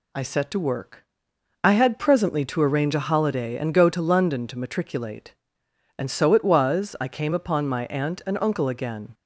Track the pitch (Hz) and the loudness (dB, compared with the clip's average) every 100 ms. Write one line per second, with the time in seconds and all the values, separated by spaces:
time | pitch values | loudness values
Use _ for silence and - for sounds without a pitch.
0 | _ 143 131 147 139 196 151 120 - - | _ -8 -2 -2 -2 -2 -2 -4 -6 -20
1 | _ _ _ _ _ _ 190 208 254 - | _ _ _ _ _ _ 2 4 4 2
2 | - 269 196 151 135 - 147 147 147 147 | 4 4 4 0 -2 0 2 2 2 0
3 | 139 156 151 127 117 120 156 160 170 175 | 0 2 2 -2 -6 -4 0 4 4 4
4 | 165 180 180 131 120 123 127 - 123 135 | 0 2 2 -2 -6 -8 -6 -6 -6 -6
5 | 113 110 - _ _ _ _ _ _ - | -8 -10 -16 _ _ _ _ _ _ -8
6 | 131 - 156 165 202 160 131 170 202 - | -8 0 4 4 4 2 2 -2 -4 -8
7 | 123 - 151 175 - 151 143 123 120 135 | -10 -6 -4 -4 -2 -2 -2 -4 -4 -6
8 | 147 180 - 196 214 208 135 123 123 110 | -6 -6 -6 -2 -2 0 -2 -2 -6 -8
9 | 107 - | -12 -18